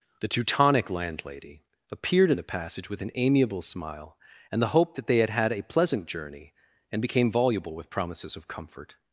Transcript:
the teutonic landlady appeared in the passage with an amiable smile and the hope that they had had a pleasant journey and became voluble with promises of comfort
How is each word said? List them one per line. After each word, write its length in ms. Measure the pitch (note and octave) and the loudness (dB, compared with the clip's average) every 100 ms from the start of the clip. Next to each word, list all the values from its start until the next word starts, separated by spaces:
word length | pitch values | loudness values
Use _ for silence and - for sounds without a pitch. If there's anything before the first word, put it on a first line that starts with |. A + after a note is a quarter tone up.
| _ _ | _ _
the 60 | G#2+ | -4
teutonic 600 | - A2+ - C#3+ C#3 - | 0 0 4 6 6 2
landlady 720 | F2+ F2 D#2 C#2+ C#2 C#2+ D2+ _ _ _ | -4 -4 -6 -12 -16 -16 -20 _ _ _
appeared 400 | - - F3+ F#3 | -10 0 4 4
in 60 | |
the 80 | F#2 | 2
passage 460 | - F#2 E2+ - F2 | -2 -8 -6 -10 -8
with 120 | G2+ | -8
an 100 | F#2+ | -6
amiable 460 | - B2+ C#3 A#2+ F#2+ | 0 4 4 4 0
smile 560 | - F#2 D#2+ D2+ D#2 _ _ - _ | -6 -8 -8 -10 -14 _ _ -20 _
and 100 | A2 | -2
the 60 | A#2 | 4
hope 280 | D#3+ E3+ | 4 2
that 120 | - A#2+ | -2 2
they 120 | A#2 | 2
had 100 | A2 | 2
had 240 | A2+ A2 | 0 0
a 100 | G#2+ | -2
pleasant 440 | - D#3+ F3 A#2 E2 | -2 0 2 0 -4
journey 460 | E2+ D2+ C#2+ D2 _ _ _ _ | -8 -8 -14 -20 _ _ _ _
and 100 | G#2+ | -4
became 300 | A#2+ C3 A#2+ | 0 2 2
voluble 440 | A2+ B2+ G#2 E2 | 2 2 0 -4
with 140 | D#2+ D#2+ | -12 -8
promises 460 | - F2 E2+ D#2+ | -6 -6 -6 -8
of 120 | F2 - | -8 -8
comfort 480 | - D#2+ - D2 _ _ | -14 -14 -16 -20 _ _